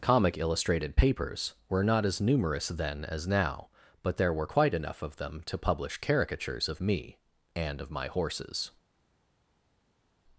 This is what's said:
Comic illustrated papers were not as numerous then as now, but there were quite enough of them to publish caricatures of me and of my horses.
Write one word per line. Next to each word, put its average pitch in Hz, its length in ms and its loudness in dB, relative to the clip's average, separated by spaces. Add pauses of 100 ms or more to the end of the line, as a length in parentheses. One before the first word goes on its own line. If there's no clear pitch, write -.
Comic 113 340 4
illustrated 80 600 0
papers - 600 2 (120)
were 95 160 2
not 110 220 4
as 95 160 0
numerous 98 480 2
then 73 340 -4
as 80 240 -6
now, 98 420 0 (320)
but 92 140 -2
there 90 180 2
were 78 140 -2
quite 143 300 2
enough 76 260 -6
of 76 160 -8
them 76 300 -8
to - 100 -6
publish 71 400 -2
caricatures - 720 -2
of 80 140 -6
me 90 400 -2 (340)
and 73 260 -4
of 71 120 -8
my 67 160 -6
horses. - 640 -4 (1700)